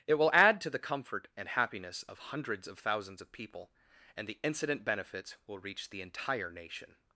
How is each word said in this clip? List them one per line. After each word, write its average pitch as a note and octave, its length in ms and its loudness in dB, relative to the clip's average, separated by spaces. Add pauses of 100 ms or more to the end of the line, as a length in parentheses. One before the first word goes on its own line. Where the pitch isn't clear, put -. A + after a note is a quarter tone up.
It D3+ 80 6
will D#3 180 6
add F#3+ 280 10
to E3 80 -4
the C3 100 -2
comfort B2+ 480 -4 (100)
and G2+ 100 -8
happiness - 560 0
of - 140 -14
hundreds A#2+ 500 -6
of F#2+ 120 -12
thousands G2 420 -2
of F#2 100 -14
people F2 400 -12 (460)
and G#2+ 100 -6
the G#2+ 160 -8
incident D3 400 -2
benefits G#2+ 540 -4 (100)
will G2+ 120 -8
reach G2 300 -10
the G2 120 -10
entire F#2 500 -4
nation. E2+ 440 -12 (200)